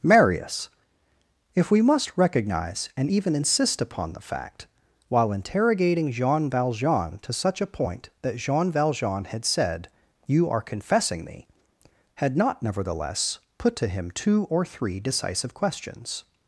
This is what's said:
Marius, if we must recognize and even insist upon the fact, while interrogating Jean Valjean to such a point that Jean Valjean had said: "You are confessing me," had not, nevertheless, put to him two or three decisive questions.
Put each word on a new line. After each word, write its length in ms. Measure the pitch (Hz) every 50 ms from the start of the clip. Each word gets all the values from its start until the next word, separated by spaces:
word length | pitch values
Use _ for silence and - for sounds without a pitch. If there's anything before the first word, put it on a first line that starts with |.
| -
Marius, 640 | 160 214 233 160 98 87 - - - - - - - _ _ _ _ _ _ _ _ _ _ _ _ _ _ _ _ _
if 160 | 185 170 -
we 120 | 208 214
must 360 | 220 254 302 277 - - -
recognize 720 | - 185 180 - 123 104 104 92 80 85 85 107 - - - _
and 120 | - 131
even 280 | 156 196 208 190 185 151
insist 460 | 147 143 - - - 269 240 - -
upon 320 | - - - - 85 82
the 80 | - -
fact, 460 | - - - 65 64 - _ - - _ _ _ _ _ _ _ _ _
while 240 | 123 117 117 107
interrogating 800 | 104 98 95 - - 196 220 233 226 185 180 175 175 170 160 143
Jean 360 | 120 117 127 127 147 156 156 139
Valjean 720 | 127 127 123 127 120 104 127 156 160 107 85 80 87 104
to 100 | - -
such 280 | 123 - - 190 185 -
a 60 | 202
point 420 | - - - 143 87 87 - - - _ _
that 160 | - 131 110
Jean 340 | 117 - - 135 - 117 120
Valjean 540 | 160 147 151 156 139 - 127 104 95 98 101
had 200 | - - 117 -
said: 440 | - - - 123 87 82 85 87 - _ _ _ _ _ _ _
"You 240 | - 139 160 170 160
are 120 | - 113
confessing 640 | - - - 104 - - - 226 - - - 82 80
me," 240 | - - - - _ _ _ _ _ _ _ _ - _ _ _ _ _
had 220 | - 143 135 131
not, 260 | 160 214 262 - -
nevertheless, 800 | - 110 98 101 95 90 82 80 76 71 85 - - - - - _ _ _
put 180 | _ - 240 233
to 120 | - 240 92
him 240 | 87 - - 87
two 320 | - - - 208 208 214 196
or 200 | - 165 170 180
three 360 | - - - 127 101 90 98
decisive 520 | 104 131 131 - - - 90 - - 123
questions. 680 | - - 202 196 - - - - - - 117 - - - - _ _ _ _